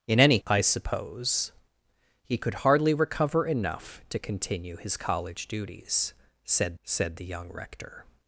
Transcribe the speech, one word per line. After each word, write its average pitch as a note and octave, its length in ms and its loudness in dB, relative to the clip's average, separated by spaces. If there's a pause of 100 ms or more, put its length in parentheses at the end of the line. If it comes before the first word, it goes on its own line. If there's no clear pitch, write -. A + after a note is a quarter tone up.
"In A2 120 4
any C3+ 280 8
I G2+ 140 4
suppose, - 880 -2 (760)
he B2 120 -2
could A2 180 -2
hardly D3+ 400 6
recover D#3 500 2
enough G2+ 640 -4
to - 100 -4
continue F2+ 580 -6
his - 200 -6
college F2 500 -4
duties," - 680 -4 (320)
said E2+ 380 -2
said E2+ 340 -4
the F2+ 100 -10
young F2 260 -10
rector. - 540 -14 (220)